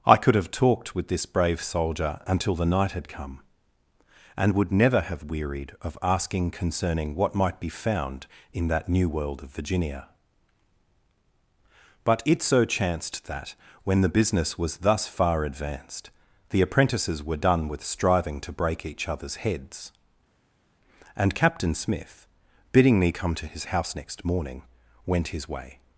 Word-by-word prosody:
I - - +11
could - - +4
have - - +1
talked - - +2
with - - -4
this - - -1
brave 85 -2 +1
soldier 80 -2 -2
until 95 +1 0
the 85 0 -1
night 95 +2 +2
had - - -9
come, 65 -1 -12 1.0
and 95 +1 +3
would 100 0 +2
never 120 +5 +5
have 80 -4 -8
wearied 70 -4 -6
of - - -9
asking 95 -1 0
concerning 80 -4 -2
what 100 +1 +1
might 95 -1 0
be 85 - -6
found 70 - -4 0.3
in 85 -1 -2
that 80 +3 -1
new 90 0 +3
world 75 -4 -5
of 65 - -15
Virginia; 75 -3 -4 2.0
but 115 0 +3
it 160 +2 +4
so 130 -3 +6
chanced 90 -7 -2
that - - -9 0.3
when 95 0 +3
the 95 -4 +2
business 105 -8 +3
was 85 +3 -4
thus 105 0 +4
far 85 -3 +1
advanced, 75 -1 -8 0.4
the 95 - +3
apprentices 115 - +2
were 75 0 -5
done 85 -4 +3
with 75 -1 -8
striving 90 -5 +1
to - - -10
break 80 -1 -2
each 75 -2 -6
other's - - -6
heads, 65 - -5 1.2
and 100 -1 +2
Captain 165 - +2
Smith, - - -5 0.5
bidding 130 -4 +8
me 85 -2 +3
come 85 -2 -3
to 80 0 -7
his 75 - -8
house - - -1
next - - -10
morning, 75 -8 -3 0.4
went 90 -3 0
his 80 -4 -7
way. 65 -3 -10
85 Hz, 155 wpm, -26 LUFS, 75-95 Hz, 2.0 s, I